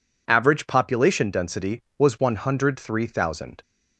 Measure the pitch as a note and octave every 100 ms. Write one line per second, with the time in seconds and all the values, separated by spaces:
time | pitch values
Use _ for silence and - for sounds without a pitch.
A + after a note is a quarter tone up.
0 | _ _ - A#2 B2+ C3+ - C3 - A#2
1 | D3+ - A2 F#2 F2 G#2 F#2+ A#2 _ _
2 | C#3+ - B2+ G#2+ C3+ C3+ C#3 C3+ - A2
3 | A2+ - E2+ D#2 B1 - _ _ _